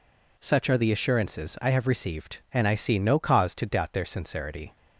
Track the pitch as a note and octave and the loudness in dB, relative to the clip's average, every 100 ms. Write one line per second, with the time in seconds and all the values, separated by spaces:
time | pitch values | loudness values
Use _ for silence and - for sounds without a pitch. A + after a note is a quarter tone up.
0 | _ _ _ _ - C#3 - B2+ A2+ G#2 | _ _ _ _ 0 0 2 2 2 2
1 | - B2 F#2+ - D2+ - C3 C3 A#2+ B2+ | 2 0 0 -4 -8 -4 0 0 2 0
2 | G2 D#2 - - _ B2+ G#2+ G#2+ - G#2 | -2 -6 -10 -16 _ 0 2 2 2 2
3 | G2+ D3+ - B2 F2+ - A2+ G2+ D#2+ F#2+ | 2 2 4 4 4 -2 -2 -2 -2 -4
4 | F2 G2+ - E2 D2 E2 - _ _ | -4 -6 -6 -8 -8 -10 -14 _ _